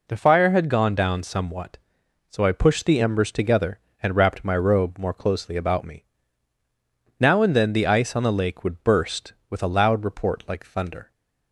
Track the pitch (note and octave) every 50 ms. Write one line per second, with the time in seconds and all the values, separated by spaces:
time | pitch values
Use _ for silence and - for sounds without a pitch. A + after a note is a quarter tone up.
0 | _ - A#2+ - - D3+ D#3 F3 F3+ F#3 F#3 F#3+ E3+ D3 B2 A2+ A2 G#2+ G2+ G2
1 | F#2+ F#2 F#2 F2+ F2 - - G2 F#2 F2 F#2 F2+ F2+ - - _ _ _ _ _
2 | _ _ _ _ _ _ - - G#2 F#2+ F#2 _ - A#2+ - - - - D#3+ B2
3 | A2+ A2+ A2 G#2+ G#2+ - _ - G#2+ A2+ A#2 G#2 E2+ F2 G2+ _ _ _ _ _
4 | - G2 F#2 G2 F#2+ F#2+ - - - F#2+ F#2 F2+ F2+ G2 G#2 G2 F#2 F2 F2+ F#2
5 | F#2+ F2+ F2 _ - G#2 G2 F2+ - - E2+ F2 E2+ F2 F2+ F2+ D#2+ D#2+ D2+ D#2
6 | _ _ _ _ _ _ _ _ _ _ _ _ _ _ _ _ _ _ _ _
7 | _ _ _ _ B2+ C#3 F3 G#3 A3 G3+ C#3+ A#2 A2 G#2+ G#2 A2 G#2 E2+ G#2 A2+
8 | B2 - - A#2+ B2 A#2 G#2 G2 F#2 F#2 - - - F#2 F2 - _ A#2 G#2+ F2+
9 | D#2+ - - - _ - _ _ _ _ G#2 - G2 F2+ F2+ G2 G#2 A2 A2+ G#2+
10 | G#2 G2+ - - - G2 - - - - F#2+ F#2 - - _ G2 F#2 F2 - -
11 | - _ _ _ _ _ _ _ _ _